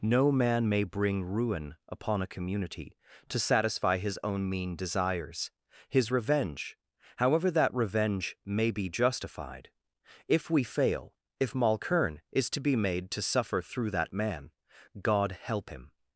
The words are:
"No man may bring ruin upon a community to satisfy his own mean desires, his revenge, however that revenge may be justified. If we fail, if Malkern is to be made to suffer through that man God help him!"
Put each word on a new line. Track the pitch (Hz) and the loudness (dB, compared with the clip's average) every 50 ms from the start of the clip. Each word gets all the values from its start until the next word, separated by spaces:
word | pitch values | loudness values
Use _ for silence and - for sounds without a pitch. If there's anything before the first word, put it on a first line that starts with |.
"No | - 110 117 127 135 147 | 2 2 4 4 4 4
man | 143 131 123 120 117 120 117 | 4 4 4 4 2 2 2
may | 107 104 104 104 | 2 2 2 0
bring | 90 - 101 101 101 98 98 90 | 0 0 0 0 2 2 0 -2
ruin | 90 98 110 120 117 98 80 76 71 - _ _ | -2 -2 -2 0 0 -2 -4 -4 -8 -12 _ _
upon | - - - - - 107 98 95 | -14 -12 -8 -2 -2 0 0 -2
a | |
community | - - 92 90 90 98 101 95 85 - 85 73 - - _ _ _ - - _ _ | -4 -6 -6 -4 -4 -2 -2 -4 -4 -8 -12 -12 -14 -16 _ _ _ -20 -20 _ _
to | - | -2
satisfy | 120 - - 131 113 107 110 - - - 95 92 | -2 2 4 4 4 4 2 0 0 2 2 2
his | 90 98 104 95 - - | 2 0 -4 -4 -2 -2
own | 104 101 98 98 95 | -2 0 0 -2 -2
mean | 95 92 92 90 87 | -2 -2 -4 -4 -4
desires, | 80 92 87 - 98 90 92 92 87 78 - 82 - - - _ _ _ _ _ - - _ | -4 -4 -2 0 0 0 0 0 -2 -4 -8 -8 -8 -8 -10 _ _ _ _ _ -20 -16 _
his | - 135 117 110 | 2 2 2 4
revenge, | 127 127 107 120 151 151 120 85 71 - - - - _ _ _ _ _ _ - - | 0 -2 2 2 0 0 0 -2 -4 -8 -10 -12 -14 _ _ _ _ _ _ -20 -4
however | - 123 131 147 165 165 185 | 0 2 2 2 2 2 2
that | 151 160 139 - - | 4 4 2 2 2
revenge | 123 117 101 95 110 107 107 101 95 - - - _ _ | 0 -2 2 2 2 2 2 0 -2 -2 -6 -10 _ _
may | 98 101 107 113 117 | -4 0 2 2 0
be | 101 107 95 90 | 0 0 -4 -4
justified. | 80 - 120 123 120 - - 85 - - 76 65 67 64 - - _ _ _ _ _ _ _ - - - _ - | 0 0 0 0 0 -2 -8 -8 -8 -10 -10 -10 -10 -14 -16 -20 _ _ _ _ _ _ _ -20 -20 -20 _ 0
If | 143 160 - - | 0 0 2 2
we | 165 147 | 2 2
fail, | 123 - - - 135 113 85 67 65 98 _ _ _ _ _ _ | 2 0 0 0 2 2 0 -2 -6 -12 _ _ _ _ _ _
if | 131 120 - | -2 -2 0
Malkern | 131 123 110 110 107 - - 180 170 135 82 76 80 _ _ | 2 2 2 2 2 0 0 0 2 2 0 -2 -8 _ _
is | - 139 127 - | 0 0 0 0
to | - 143 | -2 -2
be | 131 143 135 | 0 2 2
made | 117 104 98 90 90 90 95 | 2 2 2 0 -2 -2 -4
to | - 107 | -4 -4
suffer | 98 - - 131 117 - - 92 | -2 0 0 0 0 0 -2 -2
through | - - - 127 117 107 | -2 -4 -4 -2 -2 0
that | 95 87 78 - | 0 0 -2 0
man | 92 98 110 110 87 76 71 71 _ _ _ _ _ - - _ _ 101 | -2 -2 -2 -2 -4 -6 -10 -14 _ _ _ _ _ -20 -20 _ _ -2
God | 92 113 107 101 101 101 | 0 2 4 4 2 0
help | 95 - - - 113 104 - - | -2 -8 -6 -4 -4 -4 -4 -6
him!" | 80 65 64 - _ _ _ _ _ | -14 -14 -14 -18 _ _ _ _ _